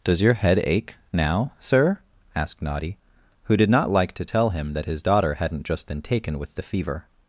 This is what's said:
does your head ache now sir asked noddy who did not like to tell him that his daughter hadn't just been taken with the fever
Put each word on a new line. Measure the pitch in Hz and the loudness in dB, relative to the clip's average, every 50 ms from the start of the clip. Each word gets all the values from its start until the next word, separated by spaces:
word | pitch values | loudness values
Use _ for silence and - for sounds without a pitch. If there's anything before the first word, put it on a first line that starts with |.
| _ | _
does | 95 90 85 | 0 2 4
your | 101 113 123 | 4 2 2
head | 107 - 87 92 92 - | 2 2 2 2 2 2
ache | - 80 110 - - - _ _ _ - | 2 0 0 -2 -6 -20 _ _ _ -2
now | 87 76 73 82 98 127 143 _ _ | 0 0 2 0 0 -2 -4 _ _
sir | - - 135 131 143 175 196 - _ _ _ _ _ _ _ | -2 2 4 4 4 2 0 -2 _ _ _ _ _ _ _
asked | 80 78 - - _ | -4 -4 -4 -6 _
noddy | 78 76 73 73 78 85 101 _ _ _ _ _ _ _ _ _ _ | -6 -6 -4 -4 -6 -8 -10 _ _ _ _ _ _ _ _ _ _
who | - 110 | 0 4
did | 98 107 101 | 4 6 4
not | 117 135 165 - | 4 2 2 2
like | 98 95 92 92 - | 2 0 0 0 -4
to | - 87 | -10 -8
tell | - - 110 117 110 | -2 0 0 0 0
him | 90 80 73 73 73 | 0 -2 -4 -4 -4
that | 76 76 | -4 -4
his | 87 80 78 | -4 -6 -4
daughter | - 92 101 104 87 76 73 | 0 2 2 2 2 0 -2
hadn't | - 87 80 85 71 - | -2 -4 -4 -4 -6 -4
just | - 82 - - | -4 -4 -4 -4
been | - 76 73 | -8 -8 -8
taken | - - 123 113 - - 76 71 | -4 -4 -4 -2 -2 -4 -6 -6
with | 76 - _ | -8 -8 _
the | - | -12
fever | - - - 95 80 78 71 80 - _ _ _ _ | -8 -4 -4 -4 -2 -4 -6 -8 -10 _ _ _ _